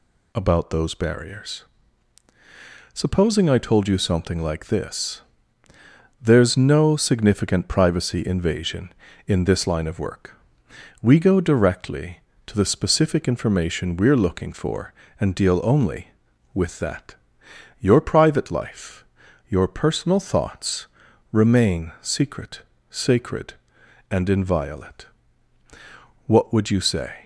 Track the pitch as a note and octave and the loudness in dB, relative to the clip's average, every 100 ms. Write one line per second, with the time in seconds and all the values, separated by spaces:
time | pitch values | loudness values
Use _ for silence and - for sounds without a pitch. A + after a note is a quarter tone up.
0 | _ _ _ - F#2+ E2+ - D#2+ D#2+ - | _ _ _ -4 0 0 0 -4 -4 -4
1 | D#2+ D#2 D#2+ G#2 - - _ _ _ _ | -6 -6 -12 -16 -16 -18 _ _ _ _
2 | _ _ _ _ _ - - - _ - | _ _ _ _ _ -20 -20 -20 _ -8
3 | D3 - G#3+ G#3 F3 B2 - A2 G2+ F#2+ | -2 2 2 2 2 2 4 2 2 0
4 | - E2 - E2+ D#2+ D2+ - G#2+ D2+ - | 0 -2 -4 -6 -4 -6 -4 -4 -4 -8
5 | - - _ _ _ _ _ _ - - | -10 -12 _ _ _ _ _ _ -20 -20
6 | _ _ A2+ A#2+ B2 C3 C3 D3+ D#3 D3+ | _ _ 6 6 6 2 4 4 2 0
7 | - A#2+ G#2+ G2 G#2 F#2 - - F2+ F2 | -2 2 2 2 -2 -2 -2 0 2 0
8 | - F#2 - F#2 E2+ D#2 E2 F2 E2+ _ | -4 -6 -4 -2 -2 -4 -8 -10 -14 _
9 | - - - F#2+ F2+ F#2 - E2+ D#2+ D#2+ | -20 -18 -2 0 2 0 0 -4 -4 -8
10 | D2+ - - _ _ _ _ - - _ | -10 -10 -20 _ _ _ _ -20 -20 _
11 | A2 D3+ F#3 F#3+ F3 C3+ G2 F2 - C#2 | 4 6 6 2 2 4 2 0 -10 -10
12 | E2+ F2+ _ _ - G#2+ F#2+ - G2+ - | -10 -16 _ _ -8 -2 -2 -2 -2 0
13 | D#3+ D#3+ - A#2+ A#2 F#2+ E2 - F2+ E2+ | 0 0 -2 -2 0 0 -2 -4 -6 0
14 | A2 C#3+ F2+ - - - - G#1+ - _ | 2 2 0 -4 -14 -8 -8 -8 -10 _
15 | - _ G2 F2+ F#2+ F2+ A2+ D3 G2+ C#2 | -20 _ -4 0 2 2 2 2 0 -4
16 | - _ _ _ _ - E2+ - D#2 - | -14 _ _ _ _ -4 -4 -4 -10 -10
17 | - - _ _ - - - _ F#2+ C3 | -18 -20 _ _ -20 -20 -20 _ 4 4
18 | - D#3+ D#3+ C#3+ - D2+ - - - - | 4 4 4 2 -4 -8 -8 -16 -20 -20
19 | _ _ - _ _ F#2 F#2 - D3+ - | _ _ -20 _ _ -2 -2 0 -2 -2
20 | E3 F#3+ - F2 - - - - - _ | -2 -2 0 -4 -4 -10 -10 -10 -14 _
21 | _ _ _ A2 A2 A#2+ A2 E2+ E2 - | _ _ _ 2 4 4 2 0 -8 -14
22 | - - C#3 - - - _ _ _ - | -10 -4 -4 -6 -16 -18 _ _ _ -6
23 | - A#2+ - - - - _ _ _ _ | 0 0 -2 -12 -12 -20 _ _ _ _
24 | _ F#2+ F#2 G2 F#2 E2+ C#2+ D2 - - | _ -2 2 0 2 -2 -2 -12 -16 -20
25 | - _ _ _ _ _ _ - - - | -20 _ _ _ _ _ _ -20 -20 -20
26 | _ _ - A2 - A2+ G#2 G2 - E2 | _ _ 2 2 4 -2 0 -2 -2 -6
27 | B1+ - | -8 -12